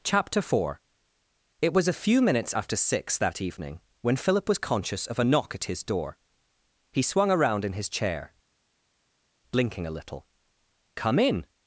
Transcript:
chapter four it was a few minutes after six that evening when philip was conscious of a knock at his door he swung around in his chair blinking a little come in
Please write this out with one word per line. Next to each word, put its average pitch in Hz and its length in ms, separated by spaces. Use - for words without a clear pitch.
chapter - 380
four 90 400
it 160 120
was 175 160
a 175 100
few 240 220
minutes 147 320
after 107 260
six - 400
that 90 240
evening 82 400
when 120 120
philip 190 320
was 202 120
conscious - 480
of 117 120
a 120 60
knock 127 320
at - 120
his 92 180
door 82 340
he 135 100
swung 196 280
around 127 340
in 98 100
his 104 140
chair 85 460
blinking 117 340
a 80 100
little 73 300
come 120 240
in 135 260